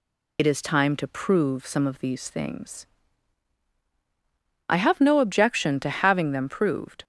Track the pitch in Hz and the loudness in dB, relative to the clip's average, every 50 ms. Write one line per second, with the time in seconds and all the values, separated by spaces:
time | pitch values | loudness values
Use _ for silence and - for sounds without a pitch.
0 | _ _ _ _ _ _ _ - 147 151 139 - - - 156 143 139 143 147 - | _ _ _ _ _ _ _ 0 0 0 0 0 -4 0 0 2 2 2 0 -4
1 | 139 - - - - - 196 175 151 135 131 127 - - - 147 143 139 131 - | -6 -10 -10 -10 0 2 2 2 2 0 -2 -6 -8 -4 -2 -2 -2 -2 -2 -4
2 | - 131 127 123 - - _ - 71 - - - - - - - - _ _ _ | -6 -6 -6 -6 -8 -10 _ -8 -8 -6 -8 -12 -14 -16 -16 -18 -20 _ _ _
3 | _ _ _ _ _ _ _ _ _ _ _ _ _ _ _ _ _ _ _ _ | _ _ _ _ _ _ _ _ _ _ _ _ _ _ _ _ _ _ _ _
4 | _ _ _ _ _ _ _ _ _ _ _ _ _ - 160 180 202 302 370 - | _ _ _ _ _ _ _ _ _ _ _ _ _ 0 0 2 2 2 4 4
5 | 277 285 294 294 262 196 - - 208 240 - - - 160 139 139 - 147 - - | 4 4 4 4 2 2 2 2 2 2 2 -2 -2 0 -2 -2 -4 -6 -4 2
6 | - 196 196 185 165 147 139 135 131 139 - - 214 190 143 101 - - - - | 2 2 4 2 0 0 0 -2 -4 -6 -2 -2 0 0 0 -4 -8 -12 -16 -20
7 | - | -20